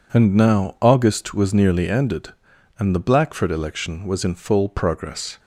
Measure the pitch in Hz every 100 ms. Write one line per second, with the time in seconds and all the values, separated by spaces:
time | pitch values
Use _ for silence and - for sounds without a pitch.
0 | _ 120 110 98 113 104 95 - 117 131
1 | 117 - - 101 98 101 98 87 87 110
2 | 135 82 - _ _ _ _ - 101 90
3 | 90 135 156 - 92 80 78 - - 82
4 | 98 92 92 87 - 104 101 - 90 80
5 | 80 69 - -